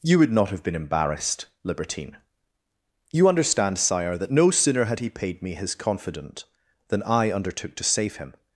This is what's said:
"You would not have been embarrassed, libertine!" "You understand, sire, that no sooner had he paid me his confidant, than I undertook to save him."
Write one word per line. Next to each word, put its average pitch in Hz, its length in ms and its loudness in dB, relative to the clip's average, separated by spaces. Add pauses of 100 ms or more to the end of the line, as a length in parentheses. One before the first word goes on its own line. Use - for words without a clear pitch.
"You 175 160 4
would 143 120 6
not 107 180 4
have 98 140 -6
been 87 120 -2
embarrassed, 78 680 -2 (180)
libertine!" 80 540 -6 (920)
"You 175 160 6
understand, 120 500 2
sire, 90 400 0
that 95 140 -8
no 160 200 6
sooner 127 340 2
had 113 140 -2
he 120 100 -6
paid 92 320 -6
me 90 120 -6
his 90 220 -6
confidant, 85 720 -6 (420)
than 104 160 -2
I 113 280 2
undertook 92 440 -6
to - 80 -10
save - 340 -2
him." 67 160 -12 (220)